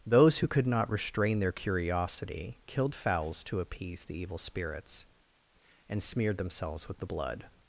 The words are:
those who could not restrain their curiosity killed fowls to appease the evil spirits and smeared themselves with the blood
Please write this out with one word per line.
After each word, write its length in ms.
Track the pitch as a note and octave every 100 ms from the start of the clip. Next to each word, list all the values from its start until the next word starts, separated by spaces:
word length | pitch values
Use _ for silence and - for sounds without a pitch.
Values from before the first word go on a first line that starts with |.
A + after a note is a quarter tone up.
those 340 | - A#2+ D#3+ -
who 80 | -
could 180 | C#3+
not 240 | B2 A#2 A2
restrain 500 | G#2+ - - G#2 A2
their 120 | F#2
curiosity 1080 | - - F#2 E2+ F2 F2+ - G2 - F#2+ -
killed 300 | - - C3+
fowls 480 | - - F2 D#2 D#2+
to 140 | - G2+
appease 460 | E2+ - F2+ F2+
the 120 | - D#2+
evil 220 | F2+ E2+
spirits 680 | - - E2 D2+ - - - _ _ _ _ _ _ - -
and 140 | G#2
smeared 360 | - B2+ G#2+ G2
themselves 500 | F#2 - E2 D#2 -
with 120 | G2+
the 60 |
blood 420 | F#2 E2+ C2+ A#1 - -